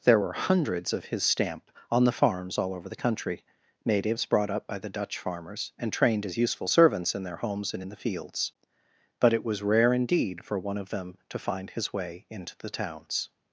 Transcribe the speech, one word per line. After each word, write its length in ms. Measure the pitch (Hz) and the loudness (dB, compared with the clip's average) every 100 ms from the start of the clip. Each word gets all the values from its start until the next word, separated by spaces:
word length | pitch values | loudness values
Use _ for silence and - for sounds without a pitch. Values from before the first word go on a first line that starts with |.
There 160 | - 110 | 8 6
were 140 | 92 | 4
hundreds 640 | - - 185 127 87 92 | -4 2 2 2 -2 -2
of 120 | 101 - | -6 -4
his 180 | 104 | -2
stamp 460 | - - 95 80 _ - _ | 0 0 -2 -4 _ -20 _
on 140 | 120 | 4
the 80 | 123 | 4
farms 460 | - 127 92 92 98 | 4 2 2 -4 -4
all 160 | 95 | -2
over 120 | 92 92 | -4 -8
the 160 | - | -2
country, 400 | 123 110 - 87 _ _ _ _ | -2 -2 -4 -6 _ _ _ _
natives 440 | - 104 107 113 - | 0 2 2 -2 0
brought 240 | 107 104 | 0 0
up 160 | 101 - | -4 -6
by 100 | 101 | -8
the 140 | 101 | -8
Dutch 260 | 104 101 - | -8 -8 -6
farmers 560 | - 87 85 107 - - | -6 -6 -10 -10 -12 -6
and 120 | 117 | -6
trained 360 | - 127 107 98 | 2 2 2 -2
as 100 | 98 | 0
useful 300 | 117 - 92 | 0 0 2
servants 480 | - 160 101 87 | 6 6 6 -4
in 80 | 101 | -4
their 140 | 92 87 | -6 -4
homes 360 | 113 101 101 | -4 -2 -4
and 100 | 92 | -6
in 100 | 95 | -8
the 60 | 101 | -6
fields, 580 | 120 90 78 - - _ _ _ _ _ _ _ | -4 -4 -6 -8 -8 _ _ _ _ _ _ _
but 140 | 120 | 4
it 100 | 113 | 4
was 180 | 113 101 | -2 -2
rare 320 | 101 110 117 | 2 4 6
indeed 500 | 123 120 175 107 87 | 4 2 0 0 -4
for 140 | - 101 | -6 -4
one 200 | 98 101 | -4 -6
of 120 | 98 | -6
them 280 | 101 92 92 _ | -6 -8 -12 _
to 80 | 110 | -6
find 340 | - 95 95 | -4 -4 -6
his 220 | - - | -6 -4
way 320 | 101 87 87 _ | -4 -6 -10 _
into 280 | 107 90 - | -12 -12 -10
the 120 | 107 | -10
towns. 600 | - 92 80 - - - _ _ | -6 -6 -8 -8 -8 -8 _ _